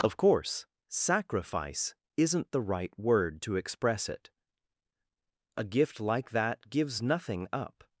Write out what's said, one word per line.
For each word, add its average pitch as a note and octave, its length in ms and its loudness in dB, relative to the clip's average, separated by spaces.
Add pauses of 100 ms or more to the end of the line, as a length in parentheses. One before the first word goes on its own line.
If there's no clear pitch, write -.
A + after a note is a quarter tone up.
Of A2 140 0
course, - 480 4 (220)
'sacrifice' F#2 1040 -2 (240)
isn't E3 340 2
the C3+ 100 0
right F#2+ 360 -2
word G2 460 2
to G#2 120 -2
express - 540 -2
it. - 220 -12 (1200)
A - 80 -4
gift A2+ 360 0
like A2+ 320 -2
that A2+ 380 -2
gives C3+ 320 -2
nothing A#2 520 -2
up..." - 300 -6 (160)